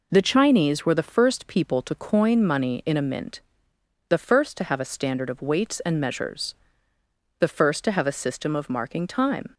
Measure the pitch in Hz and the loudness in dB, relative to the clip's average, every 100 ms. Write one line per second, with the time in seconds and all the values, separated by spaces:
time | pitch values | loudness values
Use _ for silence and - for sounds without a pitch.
0 | _ 185 - 262 285 240 147 147 - 160 | _ 2 4 4 6 6 4 0 0 0
1 | - - 247 - - - 156 127 - 151 | 0 2 2 0 -4 -2 0 -2 -2 -10
2 | - 208 214 233 196 139 127 123 - 151 | 0 2 4 2 2 2 0 -4 -2 -2
3 | 143 131 - - _ _ _ _ _ _ | -2 -6 -8 -14 _ _ _ _ _ _
4 | _ 165 - 254 294 - 185 135 131 - | _ -2 4 2 2 -6 -4 -4 -4 -4
5 | 135 131 131 127 139 156 220 - 170 160 | -4 -2 -4 -6 -2 -2 -2 -6 -2 -2
6 | 131 - 57 - - _ _ _ _ _ | -2 -4 -8 -6 -10 _ _ _ _ _
7 | _ _ _ _ 165 - 151 151 - 196 | _ _ _ _ -2 2 0 2 -2 -2
8 | 139 - 123 - 151 151 143 127 113 165 | -2 -4 -6 -4 -4 -4 -4 -6 -4 -6
9 | 175 - 269 208 - | -6 -2 -2 -2 -8